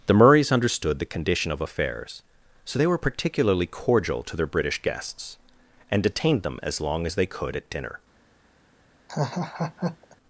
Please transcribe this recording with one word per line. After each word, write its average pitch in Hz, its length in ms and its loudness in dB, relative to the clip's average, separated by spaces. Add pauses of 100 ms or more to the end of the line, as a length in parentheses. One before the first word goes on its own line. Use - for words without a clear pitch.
The 101 60 4
Murrays 135 380 8
understood 113 480 0
the - 60 -2
condition 82 460 -2
of 76 100 -4
affairs, 67 600 -6 (420)
so - 140 -6
they 151 80 2
were 175 120 2
particularly 107 680 0
cordial 82 580 0
to - 120 -10
their 82 100 0
British 73 360 -2
guests - 560 -8 (540)
and 101 100 2
detained 113 400 0
them 67 200 -6
as - 180 -6
long 80 260 -2
as 82 100 -4
they 95 100 2
could 65 300 -8
at - 140 -10
dinner. - 300 -10 (2250)